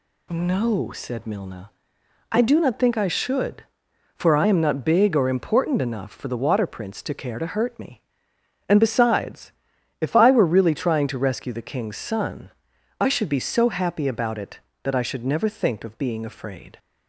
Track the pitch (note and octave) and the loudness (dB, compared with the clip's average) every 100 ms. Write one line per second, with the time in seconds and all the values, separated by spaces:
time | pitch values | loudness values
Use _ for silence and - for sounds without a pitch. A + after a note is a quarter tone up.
0 | _ _ _ E3+ F3 F#3 A#3 G3+ A#2 - | _ _ _ -4 -2 0 0 0 -2 -8
1 | - A#2 A2 G#2 F#2+ F#2 G2 _ _ _ | -8 -6 -6 -6 -8 -10 -14 _ _ _
2 | _ _ _ B3 A#3 D#4 D#4+ A#3 B3 A3 | _ _ _ 0 4 4 2 2 0 0
3 | G3 - - C4+ B2+ - - _ _ _ | -2 -2 -4 -2 -2 -6 -20 _ _ _
4 | _ _ E3+ D3+ G3 F#3 D#3 C3+ C#3 E3+ | _ _ 2 4 4 4 2 0 2 2
5 | G3+ D3+ C3 C3 - A3+ D#4 A#3+ B2 A2 | 4 2 0 -2 2 0 2 0 0 -4
6 | G2+ - B2+ A#2+ C#3 G3+ G3 - G2 - | -8 -10 -6 -2 2 2 0 -4 -10 -8
7 | - - B2+ A2+ E3 G#3 A#3+ - - A#2+ | -8 -6 -6 -6 -4 -2 -4 -6 -16 -16
8 | _ _ _ _ _ _ - G#3 A3 - | _ _ _ _ _ _ 2 4 4 4
9 | A#3+ G#3 G2 - - _ _ _ _ _ | 4 2 -2 -12 -20 _ _ _ _ _
10 | D#3 - A#3+ C4 E3+ F3+ F3+ D3+ F3+ D#3 | 0 6 6 6 4 4 4 2 0 2
11 | C#3+ C3 C3 B2 B2 A2+ - C3 A2 - | 0 0 -2 -2 -6 -8 -6 -6 -6 -8
12 | - A3 C#3 D#2 E2+ _ _ _ _ _ | -6 -4 -2 -6 -14 _ _ _ _ _
13 | B3+ - E3+ C3+ - - A#3 F3+ F3+ E3+ | -2 0 -2 -2 0 0 0 0 -4 -2
14 | C#3 A#2 A2+ G#2+ G2+ - _ _ C#3 C3 | -4 -2 -4 -4 -10 -14 _ _ -2 -2
15 | A#2+ B2+ B2 D3+ G#3+ - D#3 G#2+ - - | -2 -4 -2 0 -2 0 -2 -2 -10 -4
16 | C3 A2+ A2+ - A2 F#2+ - - _ _ | -4 -4 -6 -8 -12 -12 -16 -20 _ _